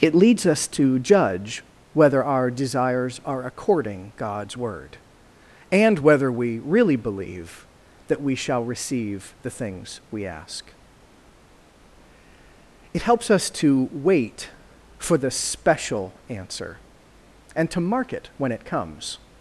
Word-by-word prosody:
It 155 +2 +5
leads 205 +2 +7
us 155 -3 +3
to 135 -3 +3
judge 120 - +2 0.3
whether 145 -4 +6
our 130 -3 +1
desires 125 -1 -2
are 130 -3 -5
according 105 - -2
God's 105 +1 -7
Word, 120 -3 -9 0.7
and 210 +1 +6
whether 145 -2 +5
we 120 -1 -3
really 185 - +4
believe 90 -7 -8 0.4
that - - -1
we 135 -2 -1
shall 125 -2 -1
receive 115 -4 -6
the 125 - -7
things 100 -8 -10
we 105 -2 -7
ask. 85 -5 -11 2.2
It 170 - -2
helps 235 +1 +2
us 205 -5 +4
to 135 -4 +2
wait 140 - 0 0.5
for - - +2
the - - -2
special 95 -1 -1
answer, 100 -8 -10 0.8
and 160 +1 +1
to 180 - -2
mark 240 +9 -1
it - - -9
when 135 -4 -2
it 110 - -10
comes. 75 -2 -6
130 Hz, 125 wpm, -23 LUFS, 110-155 Hz, 2.2 s, leads